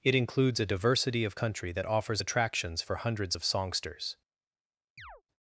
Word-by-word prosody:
It 130 -1 +5
includes 130 0 +3
a 110 - +2
diversity 120 +4 +2
of 105 -3 -4
country 100 -6 -4
that 95 +2 -3
offers 110 -1 0
attractions 100 -6 0
for - - -4
hundreds 105 -6 -2
of 85 - -6
songsters. 95 -2 -1
110 Hz, 145 wpm, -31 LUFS, 95-120 Hz, -, It